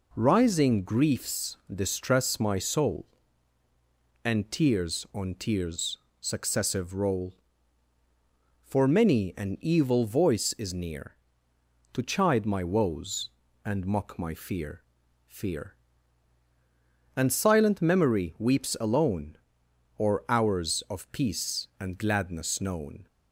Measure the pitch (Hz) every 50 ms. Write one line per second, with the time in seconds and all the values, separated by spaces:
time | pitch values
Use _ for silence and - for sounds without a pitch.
0 | _ _ - 110 110 131 170 220 254 240 190 160 143 131 117 101 92 - 107 117
1 | 151 156 131 110 - - - - - - - _ _ - 104 92 98 - - -
2 | - - 127 131 - - - - 110 104 98 95 - - - 151 151 113 80 -
3 | - _ _ _ _ _ _ _ _ _ _ _ _ _ _ _ _ _ _ _
4 | _ _ _ _ _ 117 113 107 101 _ - - 160 143 113 95 87 82 - -
5 | - - - 107 95 92 90 _ - 117 107 95 90 82 85 - - - - _
6 | _ _ _ _ - - - 107 - - - 117 101 - - 98 90 87 95 95
7 | 101 98 95 92 90 92 - _ _ _ _ _ _ _ _ _ _ _ _ _
8 | _ _ _ _ _ _ _ _ _ _ _ _ _ _ - 131 135 135 151 202
9 | 240 208 143 110 98 87 - - 104 98 98 - - 160 165 165 143 123 123 123
10 | 117 107 104 143 180 170 117 98 - - - - 113 92 90 90 85 82 78 67
11 | - - _ _ _ _ _ _ _ _ _ _ _ _ _ _ _ _ - -
12 | 120 - - - 196 175 139 113 101 107 101 95 90 85 95 110 107 87 78 71
13 | - - - - - - _ _ _ _ _ _ _ 110 101 101 90 95 104 101
14 | 95 - - - 87 80 80 - - - 104 87 76 73 78 - _ _ _ _
15 | _ _ _ _ _ _ - - - 98 85 73 - - _ _ _ _ _ _
16 | _ _ _ _ _ _ _ _ _ _ _ _ _ _ _ _ _ _ _ _
17 | _ _ _ 131 131 131 - - - 214 214 220 220 214 202 - 165 160 180 190
18 | 165 131 113 101 90 82 - - 107 120 135 135 - - - - 113 107 110 147
19 | 165 135 95 80 73 76 - _ _ _ _ _ _ _ _ _ _ _ _ -
20 | 107 104 104 - - - 120 117 110 107 98 90 85 80 - - - _ 98 90
21 | - _ - - 143 110 92 - - - - - - _ _ _ 98 92 90 90
22 | 107 104 107 101 92 85 87 80 80 - - - 98 95 90 82 73 71 - -
23 | - _ _ _ _ _